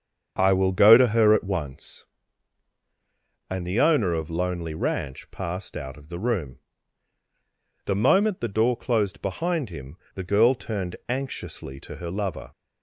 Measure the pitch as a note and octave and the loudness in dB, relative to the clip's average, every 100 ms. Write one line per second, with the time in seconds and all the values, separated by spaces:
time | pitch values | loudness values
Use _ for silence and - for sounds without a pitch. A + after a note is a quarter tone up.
0 | _ _ _ - F#2+ F#2+ F#2+ F#2 G2+ A#2 | _ _ _ 0 2 4 2 6 8 8
1 | A#2+ A2+ G#2+ G#2+ F#2 F2+ D2 C2+ - - | 8 4 4 4 2 -4 -4 -10 -12 -14
2 | _ _ _ _ _ _ _ _ _ _ | _ _ _ _ _ _ _ _ _ _
3 | _ _ _ _ _ F#2+ F2+ G2 D3+ D3+ | _ _ _ _ _ -4 -2 2 2 2
4 | F#2+ E2 D#2 E2 F2+ F2 E2 D#2 C3 C#3+ | 2 0 0 0 0 -2 -4 -2 -2 -2
5 | C#2+ - - - F2 F#2 - E2 C2+ C2+ | -6 -10 -16 -6 -4 -4 -6 -8 -8 -10
6 | D2 E2+ A2+ G#2 C#2 C2 _ _ _ _ | -10 -4 -2 -2 -4 -14 _ _ _ _
7 | _ _ _ _ _ _ _ _ - G2 | _ _ _ _ _ _ _ _ -4 0
8 | A#2+ F#3 G#3 F#3 A2 G#2 A#2 A#2+ - A#2 | 2 2 2 -2 -4 0 0 0 0 0
9 | G2+ - G2 - F3 E3+ B2+ D#2+ C2+ E2 | 0 -2 -6 -4 -2 -2 -4 -8 -10 -14
10 | _ - F2 G2+ A#2 B2+ - G#2+ F2+ - | _ -10 -2 4 4 2 -4 -4 -4 -6
11 | - C3 C#3 - F2 - D2+ C2+ - D2+ | -6 -6 -4 -8 -10 -8 -10 -10 -10 -8
12 | E2+ G2 G2 D#2+ A#1+ _ _ _ | -4 -2 -4 -4 -12 _ _ _